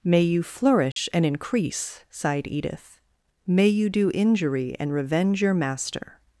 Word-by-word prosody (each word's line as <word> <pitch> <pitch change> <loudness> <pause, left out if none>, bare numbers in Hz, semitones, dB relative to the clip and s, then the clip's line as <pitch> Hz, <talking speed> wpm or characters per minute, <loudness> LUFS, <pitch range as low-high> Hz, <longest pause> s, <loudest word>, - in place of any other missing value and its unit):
"May 175 -1 +5
you 170 0 +2
flourish 225 - +1
and 170 -2 +3
increase," 155 - -3
sighed 145 -3 -3
Edith. 145 +2 -8 0.5
"May 190 +2 +5
you 210 0 +2
do 200 -1 +1
injury 160 - +1
and 145 0 -3
revenge 160 +8 0
your 200 -1 +3
master!" 135 - -4
170 Hz, 140 wpm, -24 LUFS, 145-200 Hz, 0.5 s, May